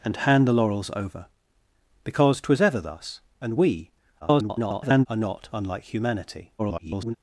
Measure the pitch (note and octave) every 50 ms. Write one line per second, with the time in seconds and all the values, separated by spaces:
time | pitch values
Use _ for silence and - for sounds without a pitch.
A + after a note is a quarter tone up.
0 | - A#2 - - - C#3 C#3 C#3 C3+ B2 A#2+ A#2 A2+ G#2+ G2+ G2+ G2 - - G2+
1 | G2+ F#2 - F#2 F2+ _ _ _ _ _ _ _ _ _ _ _ _ _ _ _
2 | _ C3+ - - C#3+ C#3 C3+ - - - C#3+ B2 G3+ G#3 C#3 G#2 D#2 D#2 D2+ -
3 | - - - - _ _ _ _ C3+ A#2 A2+ C3+ F#3 E3+ G2 D#2+ D#2+ _ _ _
4 | _ _ _ _ D#2 - D3 C#3+ A2 G#2 - A#2 A2+ G2+ G2+ G2 - - C3+ C3+
5 | C3 - A2+ A2 A2 G2 F2+ - - - - G#2+ G2 F#2+ F2+ G2+ - - - A2
6 | A2+ A#2+ A#2 F#2+ E2 - - D#2+ F2 _ _ - G#2+ G#2 E2+ E2 E2+ D#2+ F#2+ G2
7 | G2+ A#2 A#2 _